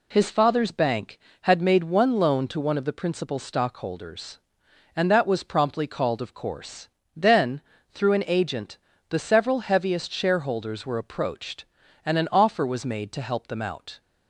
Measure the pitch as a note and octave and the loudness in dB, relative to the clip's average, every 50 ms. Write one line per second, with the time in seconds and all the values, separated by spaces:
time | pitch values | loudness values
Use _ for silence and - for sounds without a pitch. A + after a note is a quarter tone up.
0 | _ _ - G#3 G3+ - - - A3 A#3 A3+ A#3+ A#3 - - - D#3+ C#3 A#2+ G#2+ | _ _ 2 2 2 2 2 4 4 4 4 2 -2 -2 0 0 0 2 2 -2
1 | G2+ - - _ _ - _ _ - - F#3 E3+ E3+ F#3 F#3 F#3 E3 E3 F3 G3 | -4 -8 -18 _ _ -20 _ _ 2 2 4 4 4 4 4 4 2 2 2 2
2 | A#3+ C4 B3 G#3+ F3+ D3+ C#3 C3 C3+ B2 - D#3 C#3+ D3 D3+ C#3+ C3 D3 D3 - | 2 4 2 2 2 2 2 2 -2 -2 -4 -4 -2 -2 -2 -2 -2 -6 -6 -4
3 | - F3 D#3 - D#3+ - C#3+ C3 - - - C#3 B2 B2 _ - - G2 F2+ F2 | -6 -6 -4 -6 -6 -6 -6 -8 -8 -6 -2 -2 -2 -2 _ -8 -8 -8 -8 -10
4 | F2+ E2+ E2 - - - - _ _ _ _ _ _ _ _ _ _ _ _ E3 | -12 -14 -14 -14 -16 -16 -18 _ _ _ _ _ _ _ _ _ _ _ _ -2
5 | E3+ F3+ G3+ A#3 - F#3+ F#3+ E3+ - _ - E3 D3 C#3+ - D#3+ D3+ D3 - - | 2 4 4 4 4 2 0 -2 -2 _ 0 0 0 0 0 -6 -6 -6 -2 -2
6 | C#3 A#2+ A#2 A2+ B2 - _ - - A2 D#2+ - - - - - - _ _ _ | 0 0 0 -2 -6 -10 _ -10 -8 -8 -8 -8 -12 -16 -18 -18 -20 _ _ _
7 | _ _ _ D#3 E3 G#3+ A#3 G#3 C#3 A#2+ C3 D3+ _ _ _ _ _ _ _ - | _ _ _ 2 4 6 6 6 4 0 -4 -10 _ _ _ _ _ _ _ 0
8 | G3+ G3+ G3+ G3+ - - F3 F3+ F#3 - C#3+ A#2 G#2 - - _ _ _ _ _ | 2 2 2 2 0 0 0 0 0 0 -2 -6 -6 -8 -16 _ _ _ _ _
9 | _ _ - D#3 - - A3 A3 G#3 B3 C4 B3+ G#3+ - F#3+ F#3+ F3 F#3+ F3+ E3+ | _ _ -4 -4 2 4 4 4 4 2 -2 -2 0 2 0 2 2 0 -2 -2
10 | - - - - - F#3 F#3 F3 C#3 C#3 A#2+ A2+ G#2 A2 A2 G#2+ - C3+ A#2+ A2+ | -4 -8 -8 -2 0 2 2 2 0 -2 -4 -4 -4 -6 -8 -8 -6 -6 -6 -6
11 | A2 _ - - D3+ F#2 D2 _ - - - - - _ _ _ _ _ _ _ | -6 _ -4 -4 -4 -4 -4 _ -12 -14 -14 -14 -18 _ _ _ _ _ _ _
12 | _ D#3 D#3+ E3 D#3+ - - F#3+ G#3+ A3 - - D3 B2 B2+ A#2+ - B2+ A2+ G#2+ | _ -2 0 0 0 2 4 4 4 4 2 -2 -2 -2 -2 -4 -4 -4 -4 -4
13 | G#2 G2+ - C#3+ B2 A2 B2 A2+ _ - A#2+ A2 A2 G2+ F2 - _ - - - | -6 -8 -8 -10 -6 -4 -6 -6 _ -8 -8 -6 -6 -6 -6 -10 _ -18 -20 -20
14 | _ _ _ _ _ | _ _ _ _ _